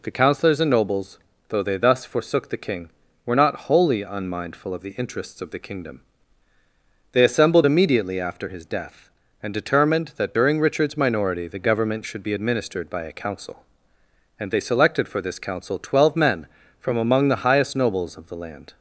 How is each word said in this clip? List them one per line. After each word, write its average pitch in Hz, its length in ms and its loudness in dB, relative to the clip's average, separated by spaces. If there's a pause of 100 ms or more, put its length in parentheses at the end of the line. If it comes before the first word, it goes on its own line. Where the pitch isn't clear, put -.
The 110 80 -8
counselors 143 480 2
and 156 120 0
nobles, 98 480 0 (300)
though 104 120 0
they 95 160 -2
thus 123 280 2
forsook - 440 -4
the - 80 -4
king, 87 320 -8 (340)
were 120 120 -2
not 143 320 2
wholly 147 340 4
unmindful 92 720 -6
of 87 80 -8
the 98 160 -12
interests - 440 -8
of - 100 -10
the 95 80 -10
kingdom. 80 420 -12 (1120)
They 123 100 6
assembled 156 440 6
immediately 135 540 2
after 90 280 -6
his 85 180 -12
death, - 440 -10 (340)
and 104 100 -8
determined 147 600 0
that 101 200 -4
during 139 260 2
Richard's 151 380 0
minority 104 500 0
the 98 120 -10
government 110 460 0
should 101 180 -10
be 107 100 -2
administered 101 580 -4
by 85 140 -6
a 78 80 -12
council, - 500 -10 (760)
and 101 120 -6
they 107 80 2
selected 127 500 0
for 101 120 -4
this 87 180 -6
council 92 400 -6
twelve 147 360 4
men 120 300 0 (340)
from 123 180 -2
among 127 320 2
the 131 140 -2
highest 135 320 2
nobles 95 420 -2
of 85 120 -20
the 87 80 -10
land. 76 440 -14